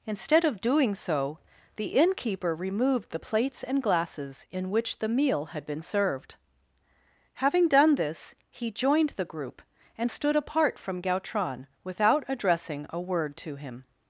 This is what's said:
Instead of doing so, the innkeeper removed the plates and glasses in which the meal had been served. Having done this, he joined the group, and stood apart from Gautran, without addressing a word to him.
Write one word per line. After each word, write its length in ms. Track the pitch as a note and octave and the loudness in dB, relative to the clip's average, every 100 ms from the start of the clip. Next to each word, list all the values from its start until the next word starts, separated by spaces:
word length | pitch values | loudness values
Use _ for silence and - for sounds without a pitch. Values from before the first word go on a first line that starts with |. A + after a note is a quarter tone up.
Instead 380 | - G#3 - D#4 | -6 -8 2 4
of 180 | E4 G#3 | 4 0
doing 340 | A3+ D4 A#3+ | 0 2 2
so, 420 | G3 - D3 C#3 D#3 _ _ _ | 0 -2 -2 -2 -6 _ _ _
the 220 | - G#3+ B3 | -8 -2 2
innkeeper 580 | F4 F#4+ A#3 F#3 F3 | 2 2 -4 -2 -2
removed 560 | D#3+ F#3+ G3 C4 B3+ - | -2 -4 0 2 0 -2
the 80 | E3 | -10
plates 460 | - A3 C4 - | -2 0 0 -4
and 200 | - C#4 | -2 0
glasses 640 | B3 E3+ E3 - C#3 C3+ - | 2 2 0 -6 -10 -10 -10
in 200 | F#3 F#3 | -6 -2
which 280 | G#3 A#3 - | -2 -2 -4
the 100 | A3 | -2
meal 380 | A#3+ C#4+ D#3+ D#3 | 2 2 0 -2
had 180 | D#3+ | -8
been 180 | D3 D3 | -6 -8
served. 540 | - G#3 G3+ C3+ - - _ _ _ _ _ _ _ _ _ | -2 0 0 -2 -8 -20 _ _ _ _ _ _ _ _ _
Having 340 | - C#4 F4 E4+ | -2 2 4 6
done 260 | C#4 D#4 | 6 6
this, 400 | C4 D3+ E3 - - _ | 4 0 -4 -14 -20 _
he 200 | - A#3 | -8 -6
joined 400 | G#3 C4 D#4 D4+ | 0 2 4 2
the 140 | - | 0
group, 360 | - D#3+ C3+ - _ _ _ - | -6 -4 -8 -10 _ _ _ -6
and 140 | A#3 | -4
stood 280 | - D4 D4+ | -2 0 0
apart 420 | D4 D#4+ D4+ - | 0 0 0 0
from 240 | - F3+ | -6 -4
Gautran, 640 | F#3 F#3 - A3 E3 B2+ C3+ _ | -2 -2 -2 -2 -2 -4 -12 _
without 400 | F#3 F3+ G#3+ C#4+ - | -10 2 2 2 0
addressing 580 | C4+ F#3+ E3 - D3 D3 | -2 2 2 0 -8 -6
a 100 | F3 | -8
word 360 | F3+ F3+ D3+ D3 | -2 -2 -2 -6
to 180 | E3+ C#3+ | -10 -8
him. 300 | C#3+ A#2+ C3+ _ | -10 -12 -16 _